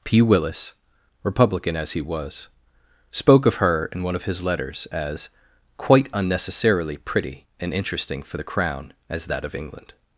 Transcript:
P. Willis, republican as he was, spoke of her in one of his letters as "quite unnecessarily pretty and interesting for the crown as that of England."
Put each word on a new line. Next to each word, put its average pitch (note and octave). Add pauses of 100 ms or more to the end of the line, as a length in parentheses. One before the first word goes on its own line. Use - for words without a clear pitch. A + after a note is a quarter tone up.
P. A2+
Willis, F#2+ (500)
republican F#2+
as D2+
he E2+
was, D#2 (600)
spoke C3+
of A2
her E2+
in -
one F2+
of F2+
his F2
letters D#2+
as D2 (480)
"quite C3
unnecessarily F#2
pretty C#2 (140)
and F2
interesting D2+
for -
the -
crown C#2+ (160)
as -
that C#2+
of D2+
England." - (240)